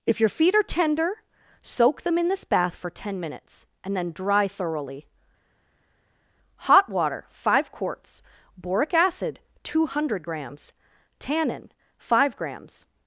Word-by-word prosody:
If 230 Hz, -, +2 dB
your 220 Hz, -1 st, +5 dB
feet 335 Hz, -, +3 dB
are 425 Hz, -, +6 dB
tender, 325 Hz, -1 st, +1 dB, 0.5 s
soak 245 Hz, +4 st, +3 dB
them 340 Hz, -1 st, +1 dB
in 340 Hz, 0 st, +2 dB
this 385 Hz, +1 st, +1 dB
bath 180 Hz, -1 st, +1 dB
for 180 Hz, -, -7 dB
ten 195 Hz, +2 st, -7 dB
minutes, 160 Hz, -4 st, -6 dB, 0.2 s
and 195 Hz, +1 st, -4 dB
then 175 Hz, -2 st, -2 dB
dry 200 Hz, +4 st, +2 dB
thoroughly: 155 Hz, -7 st, -6 dB, 1.6 s
Hot 390 Hz, 0 st, +9 dB
water, -, -, -2 dB
five -, -, +2 dB
quarts; -, -, -7 dB, 0.3 s
boric 190 Hz, -, -1 dB
acid, 355 Hz, +2 st, +3 dB, 0.2 s
two 320 Hz, 0 st, +1 dB
hundred 275 Hz, -, -2 dB
grams; 150 Hz, -3 st, -6 dB, 0.5 s
tannin, 315 Hz, +2 st, -2 dB, 0.3 s
five 275 Hz, +4 st, +3 dB
grams. -, -, -7 dB
220 Hz, 135 wpm, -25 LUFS, -, 1.6 s, Hot